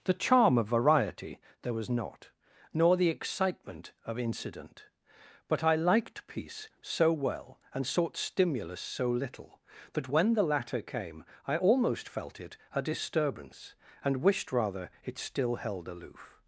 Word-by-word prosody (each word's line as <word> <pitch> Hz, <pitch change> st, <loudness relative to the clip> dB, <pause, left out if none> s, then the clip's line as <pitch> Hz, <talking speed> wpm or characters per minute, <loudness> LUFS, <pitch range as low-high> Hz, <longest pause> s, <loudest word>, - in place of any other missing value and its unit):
The 185 Hz, -, +4 dB
charm 230 Hz, -, +6 dB
of 115 Hz, -3 st, +2 dB
variety 120 Hz, -, +2 dB, 0.2 s
there 120 Hz, -, -3 dB
was 110 Hz, 0 st, -4 dB
not, 120 Hz, -2 st, -4 dB, 0.4 s
nor 170 Hz, +3 st, +5 dB
the 180 Hz, -1 st, +4 dB
excitement 165 Hz, -, -3 dB
of 115 Hz, 0 st, -5 dB
incident; 115 Hz, -2 st, -6 dB, 0.6 s
but -, -, 0 dB
I 160 Hz, 0 st, +5 dB
liked 180 Hz, +8 st, +1 dB
peace 435 Hz, -1 st, -9 dB
so 165 Hz, -2 st, +3 dB
well, 140 Hz, -4 st, -4 dB
and 135 Hz, 0 st, -3 dB
sought 170 Hz, +6 st, 0 dB
stimulus 120 Hz, -, -1 dB
so 125 Hz, -1 st, -2 dB
little, 120 Hz, +1 st, -5 dB, 0.3 s
that 135 Hz, -4 st, -4 dB
when 165 Hz, -, +4 dB
the 215 Hz, -3 st, +4 dB
latter 145 Hz, -, -1 dB
came 90 Hz, -, -8 dB, 0.2 s
I 140 Hz, +3 st, +1 dB
almost 225 Hz, +9 st, +3 dB
felt -, -, -8 dB
it -, -, -12 dB, 0.2 s
a -, -, 0 dB
disturbance, 140 Hz, -, -3 dB, 0.3 s
and 135 Hz, -1 st, +2 dB
wished 190 Hz, -5 st, +3 dB
rather 100 Hz, -7 st, -1 dB
it -, -, -8 dB
still 120 Hz, -3 st, -2 dB
held 95 Hz, -6 st, -6 dB
aloof. 90 Hz, -1 st, -14 dB
140 Hz, 150 wpm, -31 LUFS, 115-175 Hz, 0.6 s, charm